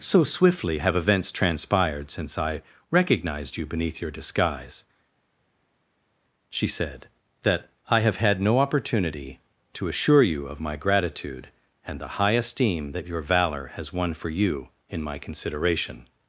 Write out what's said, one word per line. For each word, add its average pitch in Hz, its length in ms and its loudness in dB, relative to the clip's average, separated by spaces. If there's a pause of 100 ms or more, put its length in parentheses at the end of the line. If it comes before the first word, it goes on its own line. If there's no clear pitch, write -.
"So 180 200 6
swiftly 139 560 2
have 87 160 2
events 90 360 4
transpired 82 760 0
since - 260 -8
I 78 280 -4 (260)
recognized 82 640 0
you 76 120 -6
beneath 80 340 -4
your 82 80 -4
disguise," 73 760 -4 (1600)
she - 160 -2
said, 71 420 -6 (340)
"that 92 280 0 (180)
I 113 120 4
have 107 180 2
had 104 200 4
no 104 200 4
opportunity 90 840 -2 (320)
to 95 160 -6
assure 143 340 6
you 78 240 0
of 71 140 -10
my 78 160 -4
gratitude 80 760 -2 (360)
and 73 140 -8
the - 180 -10
high 101 140 2
esteem 101 580 0
that 85 160 -6
your 85 140 -4
valor 76 540 0
has - 180 -10
won 87 200 0
for 82 160 -6
you 80 420 0 (180)
in 82 140 -6
my 73 140 -6
consideration. 76 920 -4 (200)